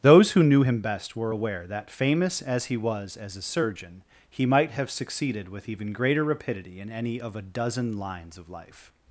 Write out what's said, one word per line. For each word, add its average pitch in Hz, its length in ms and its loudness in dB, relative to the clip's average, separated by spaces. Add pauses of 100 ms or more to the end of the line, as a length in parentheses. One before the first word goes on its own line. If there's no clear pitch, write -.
Those 175 280 10
who 185 100 6
knew 139 220 8
him 123 200 2
best 101 360 -6
were 113 160 -2
aware 104 380 -4
that, 104 200 -8
famous 160 540 -2
as 123 220 -2
he 123 120 -4
was 107 400 -6
as 98 180 -12
a 98 60 -12
surgeon, 95 600 -6 (260)
he - 160 -2
might 135 280 4
have 127 180 -6
succeeded 107 580 -6
with 98 180 -12
even 104 240 -8
greater 135 320 0
rapidity 98 560 -4
in 101 120 -12
any 117 280 -6
of 113 160 -10
a 107 60 -8
dozen 117 560 -4
lines 90 400 -10
of 85 140 -20
life. - 420 -18 (180)